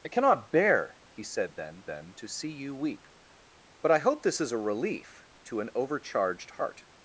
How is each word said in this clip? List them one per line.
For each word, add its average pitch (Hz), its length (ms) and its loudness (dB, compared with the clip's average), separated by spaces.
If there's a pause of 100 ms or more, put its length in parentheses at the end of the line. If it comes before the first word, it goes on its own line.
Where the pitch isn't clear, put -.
'I 220 60 -10
cannot 240 420 4
bear,' 160 460 4 (100)
he - 160 -14
said 98 320 -4
then 82 300 -12
then, 80 300 -12
'to 113 120 -14
see 156 240 -8
you 139 240 -10
weep; 139 320 -6 (760)
but 156 100 4
I 156 80 6
hope 269 240 2
this - 160 2
is 135 120 0
a 117 60 0
relief 110 720 -4 (180)
to 117 140 -4
an 107 160 -4
overcharged 113 760 -2
heart. - 340 -6 (200)